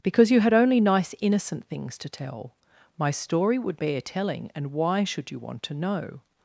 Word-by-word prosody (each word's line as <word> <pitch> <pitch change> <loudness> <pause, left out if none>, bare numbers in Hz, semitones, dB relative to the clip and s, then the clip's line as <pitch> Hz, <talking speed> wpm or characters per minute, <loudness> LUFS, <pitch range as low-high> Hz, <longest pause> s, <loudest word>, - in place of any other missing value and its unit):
"Because 230 +5 +5
you 250 - +8
had 225 0 +4
only 245 +2 +6
nice 195 -4 +3
innocent 205 -2 -1
things 70 -1 -10
to - - -10
tell. - - -12 0.4
My 145 -1 0
story 190 - 0
would 185 -10 -6
bear 150 -4 -3
telling 190 +7 -5
and 140 -2 -7
why 175 +6 0
should 150 -7 -6
you 130 - -10
want 120 -1 -12
to - - -6
know?" 160 -3 -5
185 Hz, 195 wpm, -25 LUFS, 150-205 Hz, 0.4 s, you